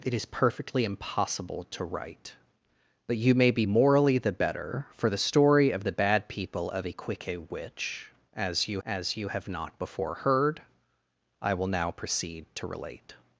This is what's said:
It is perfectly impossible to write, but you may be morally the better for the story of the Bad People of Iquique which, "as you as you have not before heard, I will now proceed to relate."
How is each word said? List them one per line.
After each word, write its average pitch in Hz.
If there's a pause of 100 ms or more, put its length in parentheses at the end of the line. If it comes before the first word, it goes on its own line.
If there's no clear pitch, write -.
It 127
is 117
perfectly -
impossible 95
to -
write, - (680)
but 120
you 123
may 123
be 117
morally 135
the 107
better 87
for -
the 101
story 143
of 98
the 98
Bad 101
People 90
of 92
Iquique 87
which, - (220)
"as 92
you 98
as 95
you 101
have 98
not 82
before 82
heard, 139 (800)
I 101
will 92
now 87
proceed 82 (100)
to -
relate." - (240)